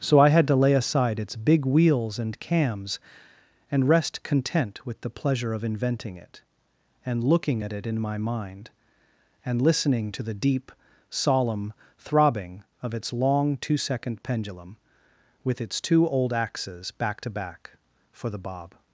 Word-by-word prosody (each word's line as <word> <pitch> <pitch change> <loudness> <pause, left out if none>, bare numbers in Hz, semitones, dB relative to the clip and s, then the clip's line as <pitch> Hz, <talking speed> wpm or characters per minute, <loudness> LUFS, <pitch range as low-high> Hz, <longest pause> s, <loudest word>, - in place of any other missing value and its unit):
So 150 - +6
I 145 +1 +10
had 165 +2 +6
to 145 - +4
lay 135 +1 +6
aside 125 -4 +2
its 110 +3 -6
big 150 +7 +4
wheels 135 -6 +4
and 110 -2 -4
cams 115 - -1 0.7
and 135 -2 +2
rest 165 +1 +3
content 140 - -1
with 120 -4 -9
the 120 - -6
pleasure 120 -5 -2
of 110 0 -5
inventing 115 -3 -3
it, 85 - -20 0.6
and 120 -2 -2
looking 145 -4 +2
at 105 0 -6
it 100 +2 -7
in 110 0 -2
my 105 -1 -4
mind 105 -2 -6 0.8
and 125 -1 -1
listening 135 -8 +3
to 115 - -6
the 110 -1 -6
deep 130 +4 -1 0.4
solemn 115 -6 0 0.2
throbbing 105 -12 +1 0.2
of 120 -2 -5
its 115 +1 -5
long 140 +3 +2
two 150 - 0
second 120 -6 -4
pendulum 105 -6 -6 0.7
with 125 0 -2
its 115 - -4
two 165 -1 +4
old 130 -4 0
axes 100 -5 -4
back 105 -3 -4
to 125 - -7
back 95 -5 -9 0.4
for 120 - -7
the 105 - -8
bob. 90 -3 -11
120 Hz, 160 wpm, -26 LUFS, 105-140 Hz, 0.8 s, I